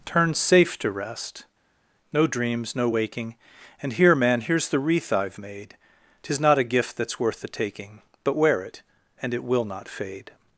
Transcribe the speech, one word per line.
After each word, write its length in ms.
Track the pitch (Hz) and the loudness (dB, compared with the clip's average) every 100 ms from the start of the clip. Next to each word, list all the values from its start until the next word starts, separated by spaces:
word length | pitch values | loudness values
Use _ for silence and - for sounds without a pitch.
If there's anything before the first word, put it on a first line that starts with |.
Turn 280 | - 170 165 | 0 0 2
safe 440 | 151 - 180 170 - | 0 4 6 6 0
to 120 | 113 | -4
rest, 540 | 98 104 117 - - - _ _ _ _ _ _ | -4 -8 -10 -12 -16 -20 _ _ _ _ _ _
no 160 | 147 156 | 0 0
dreams, 480 | 120 120 117 117 | 0 -2 -2 -4
no 140 | 127 120 | -2 0
waking; 480 | 113 110 - 113 - _ - - _ | 0 -2 -6 -10 -12 _ -20 -20 _
And 120 | 139 | -8
here, 220 | 113 180 | 4 6
man, 260 | 151 123 120 | 6 4 2
here's 280 | 110 165 - | 0 -2 0
the 100 | 143 | -2
wreath 340 | 143 165 - | 2 -2 0
I've 260 | 101 98 98 | -2 -2 -8
made: 380 | 101 101 104 - _ _ _ _ | -14 -14 -16 -20 _ _ _ _
'Tis 160 | - 139 | -6 2
not 200 | 151 143 | 4 4
a 140 | 120 | 4
gift 220 | 123 - | 0 0
that's 240 | - 113 - | -6 -8 -2
worth 220 | 117 - | -2 -2
the 80 | - | -12
taking, 540 | - 107 - 101 107 _ _ | -6 -6 -6 -18 -20 _ _
But 140 | - 139 | -2 2
wear 260 | 156 104 | 2 2
it 200 | 95 - _ _ _ _ | -4 -16 _ _ _ _
and 120 | 127 | -6
it 100 | 120 | -6
will 220 | 127 123 | 0 -2
not 240 | 107 95 - | -2 -8 -12
fade. 420 | - 98 95 - _ _ | -10 -10 -10 -16 _ _